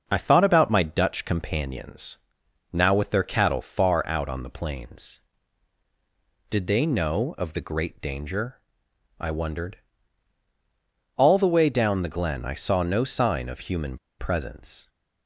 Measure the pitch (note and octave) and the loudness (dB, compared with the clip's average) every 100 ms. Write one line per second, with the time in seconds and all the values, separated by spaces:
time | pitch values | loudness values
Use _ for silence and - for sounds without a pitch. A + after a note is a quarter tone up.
0 | _ G2 - D3+ F#3+ E3+ - G#2+ E2 E2+ | _ -4 4 6 6 4 4 2 2 0
1 | F2+ - - E2+ - D#2 C#2 B1+ - - | 0 0 -2 -4 -2 -4 -4 -8 -10 -10
2 | - - _ _ _ _ _ F2 F#2 G2 | -10 -10 _ _ _ _ _ 0 4 4
3 | G2+ G2+ - - F#2+ C2+ - - F#2+ E2 | 2 0 0 0 2 0 -4 0 2 2
4 | - D#2+ C#2 C2 B1 - E2 C2+ A1+ E2 | 0 -4 -4 -6 -8 -6 -6 -6 -10 -8
5 | - - _ _ _ _ _ _ _ _ | -8 -8 _ _ _ _ _ _ _ _
6 | _ _ _ _ _ G#2 F2+ G#2+ D#3+ A2+ | _ _ _ _ _ -4 0 0 2 0
7 | D#2+ E2+ C3+ - E2+ D#2 - D#2 D#2+ - | 0 0 -2 -4 -6 -6 -4 -4 -4 -4
8 | D2 C#2 D2 F#2+ A#2+ - _ _ _ _ | -6 -6 -4 -4 -6 -10 _ _ _ _
9 | _ _ E2 D#2 D#2+ D#2 F2 - _ _ | _ _ -6 -2 -4 -4 -8 -10 _ _
10 | _ _ _ _ _ _ _ _ _ _ | _ _ _ _ _ _ _ _ _ _
11 | _ - C#3 F#3+ F#3+ E3+ D#3 B2+ G#2+ G2 | _ 4 4 6 4 4 4 2 2 0
12 | E2+ E2+ E2+ C2+ B1+ D2 - F#2 F2 G2+ | -2 -2 -2 -2 -4 -4 0 0 2 0
13 | C3 - A#2 D2+ B1 B1+ - F2 C#2+ C2 | 0 0 0 0 -4 -10 -4 -4 -4 -8
14 | _ _ - F2 A#1+ - - - - _ | _ _ -2 -2 -4 -8 -8 -8 -12 _
15 | _ _ | _ _